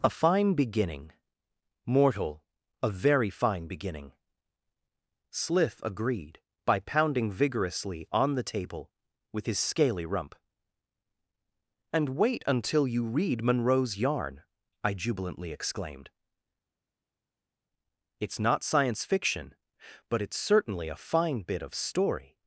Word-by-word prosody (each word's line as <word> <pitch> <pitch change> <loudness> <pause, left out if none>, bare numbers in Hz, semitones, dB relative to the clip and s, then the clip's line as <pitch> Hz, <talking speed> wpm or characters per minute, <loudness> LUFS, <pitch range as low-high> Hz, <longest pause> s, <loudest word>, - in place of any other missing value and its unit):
A - - +7
fine 195 +4 +4
beginning, 105 - -1 0.7
mortal, 125 - +3 0.4
a - - +2
very 110 +3 +3
fine 95 -6 -1
beginning!" 75 -7 -8 1.2
Slith 165 -10 +1
agreed 105 - -4 0.3
by - - +4
pounding 145 -8 +1
vigorously 95 - -1
on 140 +1 +3
the 125 - -2
table 90 - -6 0.4
with - - -5
his - - -1
scaly 85 - +2
rump. 85 -4 -5 1.6
"And 155 -4 +2
wait 230 - +1
until 140 +2 +2
you 120 -1 0
read 120 - 0
Monroe's 125 -2 +3
yarn," 110 - -2 0.4
I 105 -1 +2
jubilantly 95 -4 -4
exclaimed. 70 -3 -6 2.1
"It's - - -4
not - - +2
science 130 -7 +2
fiction, 90 - 0 0.5
but 115 -1 +1
it's 105 - -5
certainly 105 - +2
a - - -10
fine 165 -6 +1
bit 90 - -5
of - - -10
story." - - -1
115 Hz, 110 wpm, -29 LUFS, 90-140 Hz, 2.1 s, A